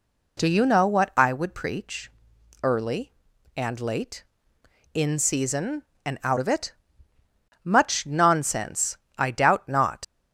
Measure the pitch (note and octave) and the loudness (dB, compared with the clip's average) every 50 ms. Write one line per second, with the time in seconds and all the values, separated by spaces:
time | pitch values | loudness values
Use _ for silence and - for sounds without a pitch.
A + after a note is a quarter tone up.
0 | _ _ _ _ _ _ _ - E3 E3 E3+ G3 A#3+ C4+ A3+ F#3 F#3 G#3 G#3 G3 | _ _ _ _ _ _ _ -2 0 2 2 2 2 4 4 4 2 2 2 0
1 | F#3+ - _ - C3 B2+ B2+ C3+ E3 F#3+ - - - E2 G#2 F3 - - - - | 0 2 _ 2 4 4 2 -4 -6 -8 -8 -8 -8 -6 -6 -8 -10 -12 -14 -14
2 | - - _ _ _ _ _ _ _ _ - _ - C3 B2 A2+ A2+ A2+ B2+ F#3+ | -14 -18 _ _ _ _ _ _ _ _ -12 _ 0 0 0 0 0 -2 -4 -4
3 | C#4 _ _ _ _ _ _ _ _ _ _ C3 B2+ A#2 A#2+ A#2 A#2+ A#2 A2 C#3+ | -6 _ _ _ _ _ _ _ _ _ _ -6 -4 -4 -4 -4 -4 -4 -4 -4
4 | B3+ _ - - _ _ _ _ _ _ _ _ _ _ _ _ _ _ _ D#3+ | -6 _ -12 -20 _ _ _ _ _ _ _ _ _ _ _ _ _ _ _ -2
5 | D3+ D3 D3+ D3+ - - D3 C3+ C3+ B2+ C#3+ C#3+ E3+ B3 D4+ D4+ _ _ _ _ | 0 0 0 -2 -2 -2 0 -2 -2 -2 -2 -4 -4 -6 -8 -8 _ _ _ _
6 | _ D3 C3+ - - C3 C3 B2 C3 G3 C#4+ D#4+ - - _ _ _ _ _ _ | _ -8 -8 -6 -2 -2 -2 0 0 -2 -2 -2 -4 -12 _ _ _ _ _ _
7 | - _ _ _ _ _ _ _ _ _ _ _ _ F3 G3 B3 D4+ - - - | -20 _ _ _ _ _ _ _ _ _ _ _ _ 2 4 4 4 2 -4 -6
8 | - D3 C#3+ D#3+ F3 E3+ E3 D#3 C#3 - - A#2 G#2+ - - - - - - _ | -6 -4 2 4 6 6 6 4 0 -2 -4 -4 -6 -6 -6 -6 -6 -6 -6 _
9 | _ _ _ - C3+ C3 A#2+ - C3+ D3 F#3 - _ - C3+ C#3 C3 G2+ - - | _ _ _ -4 -4 -2 0 4 4 4 4 4 _ -2 2 2 2 2 0 -8
10 | - _ _ _ _ _ | -18 _ _ _ _ _